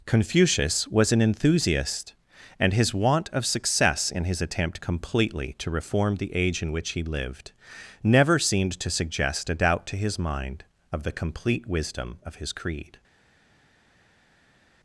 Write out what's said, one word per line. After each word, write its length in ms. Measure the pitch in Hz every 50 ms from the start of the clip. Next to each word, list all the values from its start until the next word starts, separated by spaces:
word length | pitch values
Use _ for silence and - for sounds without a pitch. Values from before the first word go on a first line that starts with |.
| _
Confucius 800 | - - 113 101 - - 170 180 170 - - 69 76 - - -
was 240 | - - 107 110 -
an 100 | 117 113
enthusiast, 920 | 113 110 104 - - 147 170 165 - 95 78 69 65 - - - - - _ _ _ _ _ - - - - _
and 140 | 95 95 95
his 200 | 117 117 - -
want 360 | 95 104 123 143 165 214 -
of 160 | - 131 120
success 680 | - - 120 - - - - 131 92 73 - - -
in 140 | - 90 85
his 160 | 92 92 82
attempt 400 | 87 - - - 87 85 - -
completely 760 | - - 87 82 - - - 117 113 - - 78 67 - - -
to 100 | - 87
reform 460 | 80 85 - - - 101 101 104 101
the 180 | 95 101 - -
age 280 | 90 90 90 87 -
in 100 | 87 80
which 200 | 78 82 80 -
he 120 | - - 82
lived 480 | 80 78 71 64 64 65 - - - _ _ - - - - - - - _
never 380 | - 107 117 131 143 151 170 147
seemed 320 | - - 107 95 95 92 90 -
to 100 | - 90
suggest 600 | - - 87 78 - - 71 67 67 - - -
a 60 | 87
doubt 300 | 80 92 85 85 - -
to 100 | - -
his 220 | 98 104 107 98
mind 460 | - 87 80 71 69 65 65 67 - - _ _ _ _ _
of 120 | - 80 71
the 80 | 82
complete 560 | - - - 80 76 - - 117 120 - -
wisdom 500 | 107 90 80 76 - - 71 62 60 - - _
of 120 | 85 -
his 160 | - - -
creed. 460 | - - - 92 78 71 - - - _ _ _ _ _ _ _ _ _ _ _ _ _ _ _ _ _ _ _ _ _ _ _ _ _ _ _ _ _ _ _ _ _ _ _ _ _